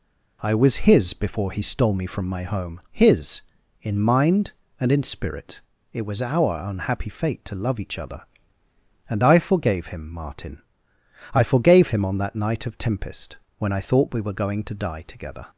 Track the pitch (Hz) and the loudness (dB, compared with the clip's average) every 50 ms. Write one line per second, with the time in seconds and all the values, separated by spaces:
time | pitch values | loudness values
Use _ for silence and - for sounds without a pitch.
0 | _ _ _ _ _ _ _ _ - 107 110 110 127 139 - - - 214 220 135 | _ _ _ _ _ _ _ _ -2 0 2 4 6 4 4 6 6 6 6 6
1 | 92 - - _ - 101 - 113 101 92 - 107 98 - - - 127 110 98 95 | 6 2 -2 _ -4 -4 -2 -4 -4 -4 -2 0 0 0 2 2 2 2 2 0
2 | 92 90 - - 92 92 92 90 90 - 107 98 90 85 82 85 _ _ - - | -4 -4 -6 -6 -4 -4 -4 -6 -6 -4 -4 -4 -4 -6 -10 -14 _ _ 0 4
3 | 220 233 139 80 73 - - - - _ _ _ _ _ _ _ - 110 101 101 | 6 6 6 4 2 0 0 -2 -8 _ _ _ _ _ _ _ -6 -4 -2 0
4 | 104 113 120 131 143 160 185 208 196 - _ _ _ _ _ _ 127 120 139 143 | 2 4 4 4 4 4 2 0 0 -4 _ _ _ _ _ _ 0 0 0 2
5 | 131 - - - - 90 73 78 - - - - _ _ _ _ _ _ - 127 | 2 0 0 0 -4 -6 -6 -8 -12 -14 -16 -16 _ _ _ _ _ _ -10 -8
6 | 107 104 104 101 123 120 139 170 160 107 85 78 82 101 98 90 - - 123 - | -8 -4 -4 -4 -4 -2 0 0 0 0 0 -4 -6 -8 -8 -6 -4 -4 -4 -4
7 | - 110 - - - 160 123 - _ - 101 92 101 127 127 107 95 _ - - | -4 -8 -6 -4 -4 -4 -4 -6 _ -10 -8 -4 -2 -4 -2 -4 -6 _ -8 -10
8 | 76 64 - - - _ _ _ _ _ _ _ _ _ _ _ _ _ _ _ | -10 -10 -12 -16 -16 _ _ _ _ _ _ _ _ _ _ _ _ _ _ _
9 | _ - 117 107 120 131 165 175 - - 196 165 - 120 98 90 82 - - 82 | _ -6 -2 2 4 6 6 4 4 2 -2 0 2 0 0 0 -6 -10 -12 -12
10 | 78 78 82 85 80 73 - - - - - - _ _ _ _ _ _ _ _ | -12 -12 -12 -10 -10 -10 -12 -12 -12 -12 -14 -16 _ _ _ _ _ _ _ _
11 | _ _ _ - - - - 127 110 - - 120 113 170 180 185 175 - - 104 | _ _ _ -20 -20 -2 0 0 2 4 2 4 6 8 8 8 6 4 0 -2
12 | 98 95 98 95 98 101 - 110 104 107 117 110 - 117 - _ - 117 104 92 | 0 -2 -2 -4 -4 -4 -4 -4 -4 -4 -4 -4 -6 -10 -6 _ -2 -2 -2 -2
13 | - - - - - - - - _ _ _ _ 107 101 101 98 - - 127 131 | -4 -8 -6 -8 -8 -8 -12 -20 _ _ _ _ -4 -2 -2 -4 -2 0 0 0
14 | 143 - - 117 101 104 95 - 104 98 101 104 104 - 107 101 104 87 80 80 | 0 0 -4 -6 -6 -6 -4 -4 -4 -4 -4 -6 -6 -8 -8 -6 -6 -8 -8 -10
15 | - - - 120 80 69 65 62 60 - _ | -14 -16 -16 -14 -14 -12 -12 -14 -18 -18 _